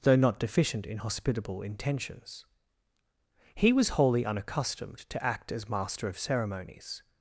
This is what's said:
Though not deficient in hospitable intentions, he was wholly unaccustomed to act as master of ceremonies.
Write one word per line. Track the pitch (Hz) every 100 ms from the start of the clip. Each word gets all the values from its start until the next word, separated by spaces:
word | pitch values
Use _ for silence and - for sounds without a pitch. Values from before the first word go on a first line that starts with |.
Though | 139
not | 131 127 101
deficient | 113 - - 110
in | - 107
hospitable | 110 - - 117 104 95
intentions, | 101 104 143 139 - - - - _ _ _ _ _ _ _ _ _ _ _
he | - 220
was | 254 226
wholly | - 135 120
unaccustomed | 113 104 - - - - 101 - -
to | -
act | 127 113 -
as | 113 104
master | 104 98 - 104
of | 90
ceremonies. | - 127 107 95 82 - - - _ _